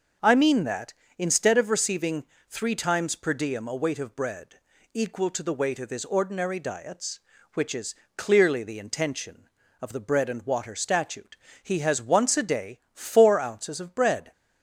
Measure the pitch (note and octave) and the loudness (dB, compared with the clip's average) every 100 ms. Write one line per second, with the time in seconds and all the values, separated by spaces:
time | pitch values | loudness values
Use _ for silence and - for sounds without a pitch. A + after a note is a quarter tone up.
0 | _ _ G3+ B3+ D#4 C4+ C3+ F#2+ A#2 _ | _ _ 4 6 6 4 2 -4 -8 _
1 | _ - F3 - G#3+ A#3 G#3+ G#3 - F3+ | _ -6 -2 2 4 4 2 -2 0 -2
2 | E3 D#3 - _ _ - A3+ A3+ F3 F3 | -2 -4 -8 _ _ -6 -4 -2 0 0
3 | E3 - D#3+ C3+ D3 A#2+ A#2 B2+ D#3+ C#3+ | -2 -4 -4 -2 -2 -4 -6 -2 -2 -2
4 | C3 - B2+ F#2+ - _ _ _ _ A3+ | -8 -4 -6 -6 -16 _ _ _ _ -4
5 | A3 - F#3 F3+ D#3+ C3+ C#3 B2+ A#2+ B2 | -4 -2 -4 -2 -6 -2 -2 -2 -8 -8
6 | - F#3+ F#3+ F#3+ F3+ F#3 C3+ F#2 D3 F3+ | -2 -2 -2 -4 -4 -4 -8 -8 -12 -12
7 | - - _ _ _ - D3+ C3 G#2+ - | -12 -12 _ _ _ -4 -4 -4 -8 -14
8 | _ - - G#3 F3+ C3 A2 G#2+ G#2 - | _ -10 4 6 6 2 -6 -12 -10 -4
9 | D#3 B2+ - D#2+ _ _ _ _ A#2+ B2 | -4 -4 -12 -16 _ _ _ _ -8 -8
10 | G#2 C#3+ B2 A#2+ G#2+ A#2+ A#2 G2+ - F3+ | 0 0 0 -4 -2 -4 -4 -8 0 0
11 | D3+ - - - - - - F3+ D3+ C3+ | 0 -12 -16 -20 -20 -20 -4 0 0 -2
12 | A#2 F3+ B3 - G3+ B2+ G2 - _ - | 4 4 4 -2 0 -4 -4 -18 _ -16
13 | - A3+ A3 G3 B2+ A2 - D3+ F3+ - | 2 8 8 6 -2 -8 -10 -10 -8 0
14 | A#3+ A#2+ - _ _ _ | 0 0 -6 _ _ _